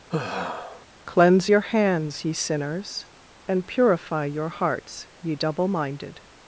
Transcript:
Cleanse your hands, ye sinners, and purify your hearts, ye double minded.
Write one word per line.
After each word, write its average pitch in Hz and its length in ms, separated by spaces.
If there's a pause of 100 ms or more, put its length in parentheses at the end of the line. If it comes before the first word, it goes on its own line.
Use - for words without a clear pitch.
(1040)
Cleanse 180 440
your 202 140
hands, 185 640
ye 160 80
sinners, 156 720 (400)
and 185 200
purify 170 580
your 151 240
hearts, - 580 (140)
ye 165 140
double 156 360
minded. 143 520 (260)